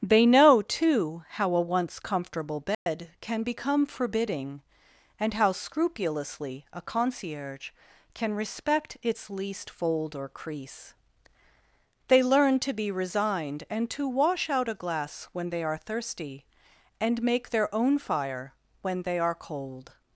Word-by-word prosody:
They 220 +3 +7
know, 260 -1 +10
too, 205 - +1
how 195 -4 0
a 175 - +4
once 175 0 -1
comfortable 165 -5 -3
bed 170 -1 -4
can 225 0 -3
become 280 +5 +1
forbidding, 205 - -3 0.6
and 215 0 0
how 210 -3 +5
scrupulously 155 - -3
a 175 - -9
concierge 165 - -4 0.5
can 225 -2 -2
respect 295 +8 -1
its 225 -2 -3
least 195 0 -6
fold 160 -2 -2
or 135 -1 -6
crease. 145 -1 -11 1.1
They 260 0 +8
learn 270 +1 +6
to 275 +1 -1
be 215 -1 -3
resigned 185 -5 -2
and 225 +1 -2
to 285 +2 -2
wash 300 +7 +2
out 260 -3 +1
a 225 - -1
glass 165 -6 -5
when 175 -1 -5
they 170 -1 -3
are 155 0 -1
thirsty 165 - -7 0.5
and 235 +1 +1
make 240 0 0
their 215 -3 +1
own 255 +6 +3
fire 135 - -4 0.3
when 185 -1 -3
they 175 -1 -1
are 170 0 +1
cold. 135 -5 -10
195 Hz, 140 wpm, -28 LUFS, 155-235 Hz, 1.1 s, know